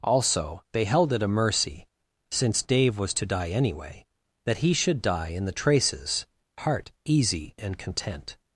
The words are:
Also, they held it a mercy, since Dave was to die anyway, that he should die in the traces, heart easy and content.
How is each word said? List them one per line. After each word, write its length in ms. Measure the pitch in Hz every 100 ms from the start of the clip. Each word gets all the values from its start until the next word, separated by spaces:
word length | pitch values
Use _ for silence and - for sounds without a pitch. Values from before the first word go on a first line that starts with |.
Also, 600 | - 131 117 92 76 85 _
they 140 | 113
held 280 | 104 147 165
it 100 | 120
a 40 | 104
mercy, 600 | 107 110 - - - - _ _ _ _
since 320 | - 123 -
Dave 340 | - 127 131 101
was 160 | 98
to 120 | -
die 240 | 98 95 85
anyway, 560 | 104 131 73 73 - _ _ _ _
that 120 | - 113
he 160 | 165
should 280 | 175 - 143
die 280 | 104 85 80
in 160 | 87
the 60 | 95
traces, 760 | - 147 147 - - 67 - - _ _ -
heart 320 | 156 117 - _
easy 480 | - 151 117 92 - -
and 200 | 101 92
content. 600 | - 90 - 82 - - _